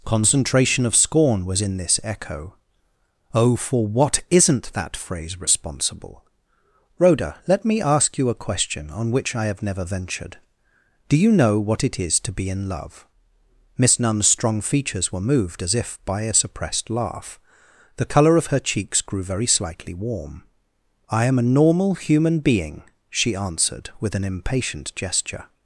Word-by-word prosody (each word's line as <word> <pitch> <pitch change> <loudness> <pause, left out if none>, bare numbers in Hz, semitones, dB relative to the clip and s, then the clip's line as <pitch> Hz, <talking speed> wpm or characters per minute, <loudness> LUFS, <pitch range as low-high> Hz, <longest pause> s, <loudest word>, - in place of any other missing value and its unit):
Concentration 125 +3 +3
of 115 - 0
scorn 130 -12 +4
was 95 +2 -1
in 95 -2 -4
this 90 -2 +2
echo. - - -10 0.8
"Oh, 120 +2 +3
for 115 0 -2
what 125 +7 +1
isn't 175 -8 +5
that - - -7
phrase 90 0 -10
responsible!" - - -1 0.7
"Rhoda, 175 -2 +2
let 190 +3 +2
me 220 -1 0
ask 150 -4 +2
you 135 -3 0
a 120 - -4
question 75 0 -3
on 115 +7 -5
which 135 0 -2
I 110 -2 -3
have 105 -3 -5
never 100 -3 -6
ventured. 90 0 -8 0.7
Do - - +3
you 210 +10 +4
know 115 - +4
what 110 +3 -2
it 135 - -2
is 90 -3 +2
to - - -6
be 95 0 -6
in 95 +1 -6
love?" 95 -2 -11 0.7
Miss 125 -3 +5
Nunn's 110 -5 +2
strong 110 +1 +3
features 100 -4 -2
were 95 +3 -6
moved 115 -13 -1
as 90 +4 0
if 120 - -5
by 100 +2 -5
a 110 0 -5
suppressed 85 - +1
laugh; - - -7 0.6
the - - -5
colour 155 +3 +6
of 165 - 0
her 140 - 0
cheeks 105 -5 -1
grew 100 -2 -7
very 100 +6 -5
slightly 85 -7 0
warm. 110 +5 -9 0.7
"I 110 +2 0
am 130 +1 +2
a 120 -1 +1
normal 165 +9 +4
human 165 0 +1
being," 105 - -1 0.3
she - - 0
answered, 95 -4 -2
with - - -5
an 100 - -3
impatient 95 - -5
gesture. - - -4
110 Hz, 165 wpm, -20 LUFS, 95-140 Hz, 0.8 s, colour